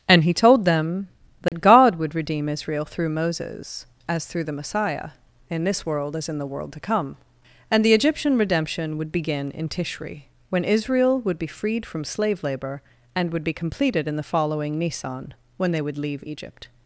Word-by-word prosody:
And 180 -3 +9
he 175 +2 +3
told 230 +4 +7
them 170 +3 +1 0.3
that 170 -1 -3
God 235 +1 +10
would 160 -1 -4
redeem 150 -2 -3
Israel 150 0 -4
through 165 +1 -4
Moses 160 +2 -5 0.2
as 165 -2 -2
through 170 -1 -4
the 155 - -6
Messiah, 160 +8 -3 0.4
in 165 -1 -3
this 195 +1 -1
world 145 -1 -3
as 160 0 -5
in 155 - -5
the 145 - -5
world 140 +1 -8
to 155 - -13
come, 190 -5 -2 0.5
and 220 0 +4
the 225 0 +7
Egyptian 290 +3 +3
redemption 165 -6 0
would 155 0 -6
begin 150 -5 -3
in 160 +2 -6
Tishri, 155 -4 -7 0.2
when 180 -1 0
Israel 255 +6 +2
would 185 -9 -3
be 165 - -4
freed 215 +9 -4
from 160 -2 -7
slave 210 +3 -2
labor, 135 0 -5 0.3
and 175 -2 -1
would 165 -1 -4
be 165 - -2
completed 170 - -1
in 150 0 -3
the 150 - -4
following 150 -1 -2
Nisan, 135 -5 -5 0.2
when 185 -2 0
they 160 -2 -1
would 145 0 -5
leave 145 -1 -5
Egypt. 150 -1 -13
165 Hz, 190 wpm, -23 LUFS, 150-190 Hz, 0.5 s, God